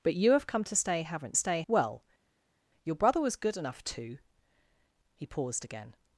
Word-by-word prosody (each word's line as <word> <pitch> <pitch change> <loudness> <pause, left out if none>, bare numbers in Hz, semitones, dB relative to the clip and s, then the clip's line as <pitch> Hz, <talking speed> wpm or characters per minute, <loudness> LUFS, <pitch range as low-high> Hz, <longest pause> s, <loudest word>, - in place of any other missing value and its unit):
But 165 - +2
you 215 +7 +6
have 280 +1 +4
come 225 -2 -1
to 210 +1 -8
stay, 175 -4 +2
haven't 160 -7 -4
stay?" 170 -3 +2
"Well, 225 - +1 0.8
your 160 - -3
brother 250 - +4
was 260 -7 0
good 215 -1 -2
enough 135 -8 -8
to," 115 +3 -8 1.0
He - - -11
paused 125 -5 -4
again. 110 -1 -13
165 Hz, 175 wpm, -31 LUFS, -, 1.0 s, you